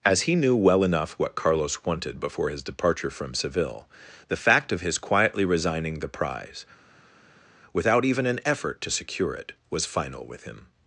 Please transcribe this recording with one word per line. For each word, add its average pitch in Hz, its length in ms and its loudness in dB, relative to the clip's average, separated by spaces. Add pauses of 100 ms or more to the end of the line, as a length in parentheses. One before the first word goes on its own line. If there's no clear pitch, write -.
As 98 200 4
he 165 120 2
knew 131 200 4
well 95 280 6
enough 85 360 2
what - 160 -2
Carlos 80 500 0
wanted 78 340 -4
before 73 300 -4
his 71 140 -6
departure - 480 0
from 67 240 -10
Seville, 71 520 -4 (420)
the 92 80 -2
fact 131 340 4
of 92 100 -2
his 85 160 -2
quietly 101 480 2
resigning 80 540 -2
the 80 80 -6
prize, 64 580 -8 (1080)
without 117 320 4
even 127 200 2
an 123 200 0
effort 139 360 -2
to - 100 -6
secure 85 420 -4
it, - 180 -12 (180)
was 80 160 -2
final 67 400 -6
with 58 200 -16
him. 57 220 -16 (180)